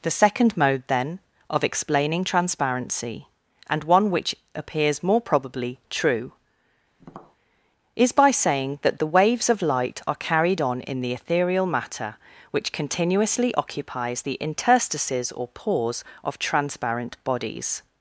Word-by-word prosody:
The 165 - -1
second 210 +5 +4
mode 135 -2 +3
then 135 +7 -1 0.3
of 150 - -1
explaining 150 +4 +1
transparency, 135 - -1 0.4
and 155 - -1
one 185 +6 +5
which 175 -3 -1 0.2
appears 150 -1 -1
more 205 +6 +3
probably 130 - -2
true, - - 0 1.6
is 245 +1 +4
by 280 -1 +7
saying 140 - +1
that - - +1
the 155 +1 -2
waves 220 +6 +5
of 220 -5 +2
light 125 -5 -1
are - - -3
carried 170 +3 +2
on 125 0 -1
in 130 0 -6
the 125 0 -2
ethereal 180 +7 0
matter, 175 - -4 0.3
which - - -2
continuously 200 - +1
occupies 125 -4 -4
the 135 -2 -5
interstices 150 - +1
or 125 0 -7
pores 120 - -3 0.2
of - - -6
transparent 120 -4 -2
bodies. 130 -2 -3
150 Hz, 130 wpm, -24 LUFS, 130-185 Hz, 1.6 s, by